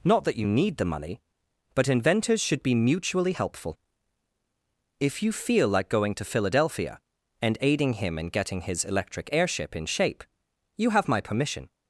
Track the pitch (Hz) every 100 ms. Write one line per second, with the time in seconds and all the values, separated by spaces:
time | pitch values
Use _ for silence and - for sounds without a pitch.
0 | 165 214 170 113 107 107 208 156 90 76
1 | 76 - _ _ _ _ _ - 127 127
2 | 127 208 214 226 - 147 135 120 120 175
3 | - 185 180 180 92 - 85 - _ _
4 | _ _ _ _ _ _ _ _ _ _
5 | 139 - 214 214 - 233 117 98 95 110
6 | 104 101 104 120 98 127 156 - 82 -
7 | _ _ _ _ 117 110 139 147 139 113
8 | 95 80 82 107 95 92 90 87 - 98
9 | - - - 151 175 - 76 82 80 -
10 | - - - _ _ _ _ - 233 214
11 | 185 110 - 107 147 - 64 _